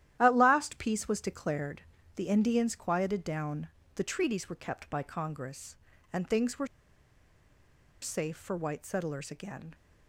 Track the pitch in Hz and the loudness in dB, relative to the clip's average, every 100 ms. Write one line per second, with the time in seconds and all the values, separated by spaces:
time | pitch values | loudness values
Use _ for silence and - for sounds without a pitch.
0 | _ - 247 254 247 294 294 - 226 214 | _ 6 6 10 8 8 2 -6 -2 -2
1 | - 208 - - 170 147 143 151 - - | -2 -2 -4 -4 -4 -2 -4 -10 -18 -20
2 | - - 185 208 220 233 233 - - 175 | -14 -6 2 4 4 2 0 -2 0 0
3 | 190 202 175 156 151 151 160 - - - | 2 -2 -2 -4 -4 -4 -8 -14 -14 -6
4 | 185 - 330 196 - 175 - - - 147 | -4 0 0 0 -4 -10 -8 -8 -6 -6
5 | 135 - 156 147 131 135 - - - - | -4 -6 -6 -6 -10 -12 -18 -20 -20 -20
6 | _ 180 180 220 240 - 269 - _ - | _ -6 0 0 0 -2 -8 -8 _ -20
7 | _ _ _ _ _ - - _ - - | _ _ _ _ _ -20 -20 _ -20 -14
8 | - - 156 160 - 180 156 147 - 190 | -6 -4 -4 -6 -6 -4 -4 -6 -4 -4
9 | 170 139 - 147 202 135 160 160 _ - | -2 -6 -8 -12 -12 -12 -14 -18 _ -20